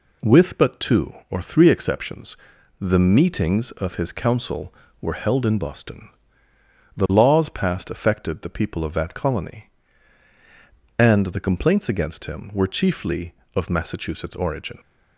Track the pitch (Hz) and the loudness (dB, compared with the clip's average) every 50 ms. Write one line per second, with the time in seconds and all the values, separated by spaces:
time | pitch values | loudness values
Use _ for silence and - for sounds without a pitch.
0 | _ _ _ _ - 107 113 160 180 - - - 156 127 - _ - - 127 95 | _ _ _ _ 2 6 6 6 6 4 2 0 0 0 0 _ 0 2 2 2
1 | 67 62 - - _ _ - 92 87 - - 151 170 165 113 - - - 69 - | 2 -2 -10 -20 _ _ -8 -8 -6 -2 4 6 6 6 6 4 0 -4 -4 -4
2 | - - - - - - - _ - - _ _ _ _ _ _ 98 90 92 90 | -8 -12 -12 -12 -14 -16 -18 _ -20 -20 _ _ _ _ _ _ -2 2 4 4
3 | 90 90 98 123 175 185 - - 95 80 95 107 120 - - - 98 90 - - | 6 6 6 6 4 4 0 -2 -2 0 0 -2 -2 -6 -8 -6 -8 -6 -4 -4
4 | 85 - - - - 120 123 123 - - - 80 90 92 _ - _ _ _ _ | -6 -6 -6 -4 -2 0 0 0 -2 -4 -6 -6 -6 -10 _ -20 _ _ _ _
5 | - 85 82 - - 104 123 135 123 110 110 104 82 71 - - - - - - | -6 -6 -6 -2 -2 0 0 0 0 0 0 0 -2 -6 -8 -10 -14 -14 -14 -16
6 | 113 - _ _ _ _ _ _ _ _ _ _ _ _ _ _ _ _ _ - | -18 -20 _ _ _ _ _ _ _ _ _ _ _ _ _ _ _ _ _ -2
7 | 95 - 95 104 117 135 151 160 156 - _ - - 92 90 90 - - - - | 0 4 6 6 6 6 6 4 2 0 _ -4 -2 -2 -2 -4 -6 -10 -12 -2
8 | - 110 107 - - - 78 73 - 87 _ - 107 - - 82 80 78 80 82 | 0 0 0 0 -4 -8 -8 -6 -8 -12 _ -4 -4 -2 -2 -4 -4 -2 -2 -4
9 | 80 85 - - - 139 131 101 80 80 - 110 - _ _ _ _ _ _ _ | -4 -4 -6 -4 -2 -2 -2 -2 -6 -8 -14 -18 -20 _ _ _ _ _ _ _
10 | _ _ _ _ _ _ _ _ _ _ - - _ _ _ _ _ _ _ - | _ _ _ _ _ _ _ _ _ _ -20 -20 _ _ _ _ _ _ _ 4
11 | 117 117 107 101 98 92 87 95 - 98 92 - - 156 196 202 - - 104 92 | 4 6 6 4 2 0 -4 -4 -2 -2 -2 2 2 2 2 2 0 -2 -2 -2
12 | 80 78 - - - - 76 80 - 95 101 98 95 95 - - 190 190 - - | -4 -4 -6 -10 -10 -10 -10 -10 -12 -8 -2 -2 -2 0 0 0 0 0 0 -2
13 | - 80 80 82 87 82 _ _ _ _ _ 95 85 - 87 82 78 - - - | -4 -4 -4 -4 -6 -10 _ _ _ _ _ -6 -4 -2 -2 -2 -2 -4 -8 -8
14 | - - 80 - - - - - 90 82 76 71 - - - - _ _ _ _ | -8 -8 -8 -8 -10 -12 -8 -6 -6 -4 -6 -8 -10 -12 -14 -14 _ _ _ _
15 | _ _ _ | _ _ _